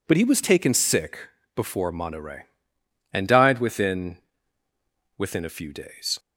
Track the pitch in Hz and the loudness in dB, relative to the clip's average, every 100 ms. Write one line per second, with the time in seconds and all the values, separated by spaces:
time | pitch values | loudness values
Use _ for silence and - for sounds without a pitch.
0 | - 160 240 277 - 180 139 120 - 104 | 2 2 4 2 4 2 4 0 2 0
1 | 80 - - _ _ - - 104 90 87 | -2 -16 -20 _ _ -8 -6 -4 -4 -4
2 | 82 78 76 73 - _ _ _ _ _ | -8 -8 -12 -14 -18 _ _ _ _ _
3 | _ 101 98 127 131 123 117 - 98 92 | _ -4 4 6 6 4 -2 0 0 0
4 | 90 85 _ _ _ _ _ _ _ _ | -6 -12 _ _ _ _ _ _ _ _
5 | _ - 98 95 82 - 78 71 - - | _ -8 -4 -4 -6 -10 -12 -10 -14 -12
6 | - - _ | -8 -8 _